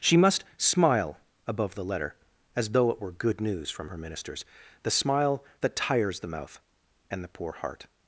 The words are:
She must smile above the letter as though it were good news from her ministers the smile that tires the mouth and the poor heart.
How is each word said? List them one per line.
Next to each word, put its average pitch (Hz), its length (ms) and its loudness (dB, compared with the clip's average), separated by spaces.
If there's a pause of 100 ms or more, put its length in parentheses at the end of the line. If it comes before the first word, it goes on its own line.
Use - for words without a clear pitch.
She - 160 6
must 190 260 6 (140)
smile 117 600 2 (300)
above 107 260 -2
the 98 100 -6
letter 85 300 -4 (400)
as 110 160 -2
though 120 200 4
it - 100 -4
were 95 100 -6
good 107 300 -2
news 98 280 -4
from 78 200 -10
her 85 100 -10
ministers 80 460 -10 (400)
the 113 80 -2
smile 139 500 0 (180)
that - 160 -2
tires 107 440 0
the 90 80 -8
mouth 78 320 -10 (500)
and 95 120 -6
the 87 120 -14
poor 82 180 -8
heart. - 360 -10 (180)